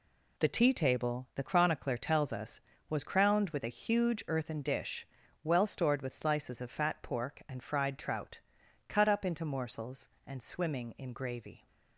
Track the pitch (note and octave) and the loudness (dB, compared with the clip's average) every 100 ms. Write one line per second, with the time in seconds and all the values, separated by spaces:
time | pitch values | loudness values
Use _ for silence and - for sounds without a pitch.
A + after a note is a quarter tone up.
0 | _ _ _ _ D3+ - B3 B3+ C#3 B2 | _ _ _ _ 2 6 4 4 2 2
1 | B2 B2 C3 - - F3+ F3 D#3 - A#2+ | 0 -4 -6 -8 0 4 4 2 -2 -2
2 | - D#3 D3 G#2+ G#2+ - _ _ _ D3+ | 2 2 2 -2 -6 -10 _ _ _ -4
3 | - F#3+ G3+ G#3 F#3+ D3 A#2+ - - A#3 | 0 2 4 4 0 -2 -4 -6 0 2
4 | A#3 A3+ - D#3+ D#3 D#3 C#3+ A#2 - - | 2 0 -2 -2 -2 -4 0 -2 -2 -8
5 | - _ _ _ D#3 F3 G#3 - D#3+ C#3+ | -12 _ _ _ 2 4 4 2 2 2
6 | C3+ - D#3 D3+ - B2 A#2+ - D3+ - | -2 -2 0 0 -2 -6 -6 -2 -4 -4
7 | - B2 C3 - - B2+ - C#3+ C#3 C3+ | -4 -2 -2 -8 -10 -10 -2 0 0 -2
8 | - A2 - - _ _ _ _ - - | -4 -4 -4 -14 _ _ _ _ -2 2
9 | G#3 G3+ F#3 E3 D#3+ C3+ A#2+ - A#2 C3+ | 4 4 0 -2 -2 -2 -4 -6 -6 -8
10 | - _ - C3 - - E3+ C3+ A#2 - | -12 _ -12 -6 -6 -2 -2 -2 -6 -8
11 | C3 A#2 B2+ A#2+ G#2 - _ _ _ | -8 -6 -6 -6 -10 -18 _ _ _